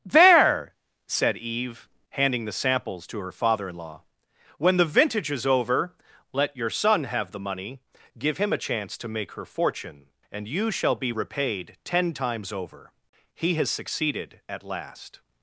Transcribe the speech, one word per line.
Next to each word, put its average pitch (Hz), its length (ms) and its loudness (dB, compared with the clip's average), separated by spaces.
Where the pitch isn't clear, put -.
"There!" 220 680 6
said 113 300 0
Eve, 117 500 -8
handing 127 360 0
the 107 60 -4
samples 123 560 -2
to 113 120 -8
her 92 120 -6
father 107 380 0
in 87 60 -10
law, 80 280 -12
"when 180 200 4
the 175 80 6
vintage 180 460 2
is 127 140 -4
over 131 500 2
let 139 220 0
your 120 140 -2
son 202 340 2
have 110 280 -4
the 104 80 -8
money, 98 400 -6
give 139 200 -2
him 202 160 0
a 147 40 0
chance 107 400 -4
to - 100 -10
make 110 260 -6
her 95 120 -8
fortune, 85 640 -4
and 104 160 -8
you 196 240 -2
shall 143 240 0
be 123 160 -4
repaid 110 760 -4
ten 175 280 0
times 117 400 -4
over; 82 400 -10
he 175 200 -2
has 147 160 0
succeeded 113 760 -6
at 98 140 -10
last!" 87 580 -10